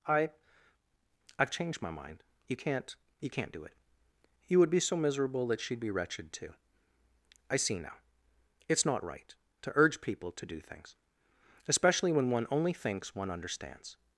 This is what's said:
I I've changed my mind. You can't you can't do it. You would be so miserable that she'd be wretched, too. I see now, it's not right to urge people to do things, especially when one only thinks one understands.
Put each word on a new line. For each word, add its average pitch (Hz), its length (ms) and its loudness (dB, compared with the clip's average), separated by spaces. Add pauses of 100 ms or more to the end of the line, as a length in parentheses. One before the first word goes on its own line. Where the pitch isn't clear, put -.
I 156 240 4 (1080)
I've 135 120 4
changed 170 300 -4
my 82 100 -4
mind. 76 320 -12 (240)
You 131 80 -2
can't 135 400 -4 (240)
you 139 100 -6
can't 113 220 -6
do 78 120 -10
it. - 100 -16 (720)
You 180 120 6
would 165 120 8
be 180 80 4
so 175 180 0
miserable 135 520 2
that 113 120 2
she'd 120 180 -4
be 113 120 -4
wretched, 87 420 -4
too. - 220 -12 (960)
I 135 60 2
see 107 220 0
now, 73 140 -10 (720)
it's - 180 2
not 131 200 0
right - 300 -12 (260)
to - 140 -8
urge 156 260 6
people 90 300 -6
to - 160 -14
do 82 120 -10
things, - 360 -18 (720)
especially 180 460 4
when 131 180 4
one 117 180 2
only 160 240 2
thinks 101 420 -4
one 98 140 -2
understands. 85 680 -10 (180)